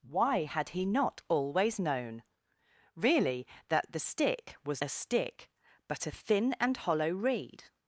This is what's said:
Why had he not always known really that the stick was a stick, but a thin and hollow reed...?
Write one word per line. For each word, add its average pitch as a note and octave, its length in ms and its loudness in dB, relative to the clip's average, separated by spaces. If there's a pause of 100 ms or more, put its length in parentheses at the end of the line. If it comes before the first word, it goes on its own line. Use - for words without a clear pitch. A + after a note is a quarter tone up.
Why F#3 420 2
had D3+ 260 -2
he F#3 160 -2
not G#3+ 420 0
always E3 520 2
known B2 440 -2 (720)
really E3 520 2 (220)
that - 220 0
the E3 80 -4
stick - 560 -2 (100)
was C#3+ 180 -2
a C#3+ 80 -2
stick, - 640 -4 (360)
but - 200 -6
a D3+ 40 -4
thin A3 500 0
and B3+ 160 0
hollow D#3 340 0
reed...? G3 540 -4 (240)